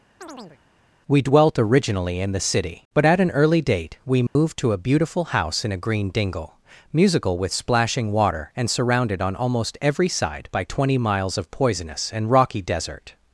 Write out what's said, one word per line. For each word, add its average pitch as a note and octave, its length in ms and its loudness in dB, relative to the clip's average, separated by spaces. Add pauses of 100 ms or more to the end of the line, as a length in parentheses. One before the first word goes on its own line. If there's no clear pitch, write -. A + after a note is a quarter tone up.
(1080)
We C#3 140 4
dwelt D3 380 4
originally G2+ 600 0
in G2 120 -2
the F#2+ 80 -2
city; - 560 -4
but D3+ 100 4
at E3+ 140 4
an F#3 100 2
early D#3 320 4
date F#2 460 -2
we C3 160 2
moved D3+ 340 0
to B2 140 0
a G2 80 0
beautiful D3+ 460 0
house E2+ 380 -2
in A2 80 -2
a F#2+ 60 -4
green G#2 320 -2
dingle, F2+ 460 -4 (360)
musical D3+ 460 2
with F2+ 160 -2
splashing A#2 580 0
water, F#2 460 0
and A#2+ 140 -2
surrounded A#2+ 500 0
on F#2+ 140 -2
almost B2 480 -2
every D3+ 260 0
side D2 420 -6
by G2 120 -2
twenty C3+ 340 0
miles G2 400 0
of - 140 -6
poisonous F#2 600 -4
and A2 200 -4
rocky B2+ 320 2
desert. - 520 -6 (180)